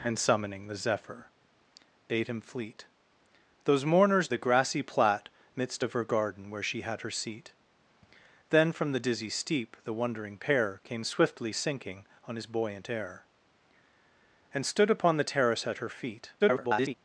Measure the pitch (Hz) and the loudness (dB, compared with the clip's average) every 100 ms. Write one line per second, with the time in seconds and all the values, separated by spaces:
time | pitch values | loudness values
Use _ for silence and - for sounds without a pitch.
0 | 120 113 - 110 104 98 101 101 120 101 | -4 0 2 2 0 -10 -10 -6 -2 -2
1 | - 120 - _ _ _ _ - _ _ | -4 -16 -18 _ _ _ _ -20 _ _
2 | - 113 113 117 - 127 107 - - _ | -4 -4 -2 -6 -8 -10 -10 -14 -20 _
3 | _ _ _ _ _ _ - 139 143 175 | _ _ _ _ _ _ 2 2 6 6
4 | 202 196 165 120 127 123 127 156 127 - | 6 4 2 0 4 4 4 -2 -2 4
5 | 110 101 - _ _ - 127 - 120 123 | 4 4 -4 _ _ -6 -6 -4 -2 -2
6 | 113 117 107 95 98 104 98 117 104 107 | 0 0 0 -6 -12 -6 -6 -6 -6 -6
7 | 113 - - 110 - _ _ _ _ _ | -6 -8 -8 -12 -18 _ _ _ _ _
8 | _ - - _ _ 156 160 - 151 131 | _ -20 -20 _ _ 4 4 0 -2 0
9 | 123 110 110 - - 151 110 - - 110 | -2 -2 -4 -8 -4 -4 -4 -12 -8 -4
10 | 120 113 104 101 - 139 107 95 - 117 | -4 -4 -10 -8 2 2 2 -4 -10 -8
11 | 113 - 160 - 117 104 160 135 101 95 | -6 2 2 2 -6 -4 -4 -4 -10 -14
12 | 98 - - 117 110 113 110 101 92 117 | -18 -20 -10 -10 -6 -4 -4 -6 -8 -6
13 | 92 92 _ _ _ _ _ _ _ _ | -6 -12 _ _ _ _ _ _ _ _
14 | _ _ _ _ _ 143 131 - 208 220 | _ _ _ _ _ -6 -2 2 4 4
15 | 175 156 - 143 120 110 123 101 113 - | 4 2 0 2 2 2 -4 -6 -8 -8
16 | 131 107 - _ 208 127 123 110 135 127 | -10 -10 -18 _ 2 2 2 2 0 -2